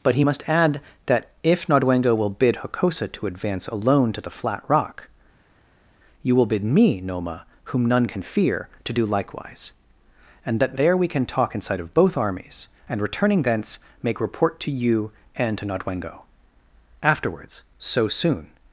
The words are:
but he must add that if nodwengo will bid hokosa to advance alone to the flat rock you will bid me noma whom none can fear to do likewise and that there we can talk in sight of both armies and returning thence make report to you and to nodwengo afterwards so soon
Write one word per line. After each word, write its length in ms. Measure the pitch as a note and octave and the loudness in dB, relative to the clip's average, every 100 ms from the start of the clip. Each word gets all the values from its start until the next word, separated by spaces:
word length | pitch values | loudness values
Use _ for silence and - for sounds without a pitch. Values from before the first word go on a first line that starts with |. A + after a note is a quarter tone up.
but 120 | C3+ | 2
he 80 | B2 | 2
must 280 | C#3+ C#3+ - | 2 0 0
add 320 | D#3+ E3 C#3 - _ - | 2 4 2 -10 _ 0
that 240 | A#2+ - _ | 0 0 _
if 260 | D#3+ F3 - | 2 2 4
nodwengo 460 | C#3+ B2+ B2+ B2 | 4 4 4 4
will 140 | A2 G#2 | 2 0
bid 280 | G2 B2+ G#2+ | 2 2 2
hokosa 520 | - - F3+ - G#2 | -6 -2 -2 0 -6
to 180 | - G2+ | -6 -8
advance 400 | F2+ G#2+ F#2+ - | -4 -4 -4 -6
alone 460 | G#2+ A2+ C#3+ A#2+ | -2 2 4 2
to 80 | G#2 | -2
the 100 | F2+ | -10
flat 320 | - A2+ G2+ - | -6 -6 -6 0
rock 400 | D3 G#2+ - - _ _ _ _ _ _ _ _ _ _ _ | 0 0 -12 -20 _ _ _ _ _ _ _ _ _ _ _
you 120 | B2+ | 0
will 100 | B2 | 2
bid 180 | A2+ G#2+ | 2 0
me 380 | G#2 D#3 A#3 F#2+ | 2 4 4 2
noma 440 | F#2 F2+ E2+ D#2+ - _ | -4 -6 -6 -10 -16 _
whom 200 | - C3 | -6 -2
none 220 | A#2+ B2 A#2 | 2 2 0
can 160 | G2+ | -4
fear 460 | - - E3 F2 - - | -4 0 0 0 -8 -12
to 80 | - | -4
do 120 | A#2+ | -2
likewise 680 | A2 G2+ F#2+ - - - - _ _ _ _ _ - _ | 0 0 -2 -12 -16 -14 -14 _ _ _ _ _ -20 _
and 140 | - A2+ | -4 0
that 180 | B2+ - | 0 2
there 200 | D#3 F#3 | 2 2
we 100 | F3 | 0
can 180 | C#3+ | 0
talk 300 | B2 - A#2 | -2 0 -2
in 60 | G#2+ | -2
sight 200 | - F#2+ | -6 -6
of 140 | E2+ | 0
both 220 | - F#3 D3 | 2 2 2
armies 500 | G#2+ F#2 - - - _ - | -2 -4 -8 -8 -10 _ -8
and 120 | A#2 | -4
returning 420 | G#2 - G#3 G3+ | -4 0 2 2
thence 360 | B2 A2+ G#2+ - - _ | 2 0 -4 -10 -12 _
make 200 | A#2+ A2 | -6 -2
report 380 | A2 - E3 - | -4 0 0 0
to 120 | - | -6
you 400 | C3+ A#2+ A2+ G#2+ _ _ - | -2 2 0 -2 _ _ -4
and 200 | A#2+ G#2 | -2 -2
to 80 | |
nodwengo 580 | G#2 F#2 - F2+ E2+ - _ _ _ _ _ _ _ - | -4 -6 -4 -6 -8 -14 _ _ _ _ _ _ _ -2
afterwards 600 | D3 D3+ A2 D#2 - - _ _ | 0 0 -2 -6 -14 -18 _ _
so 320 | - B2+ A2 | 0 2 2
soon 420 | - E3+ G2 D2 _ _ | 2 0 0 -6 _ _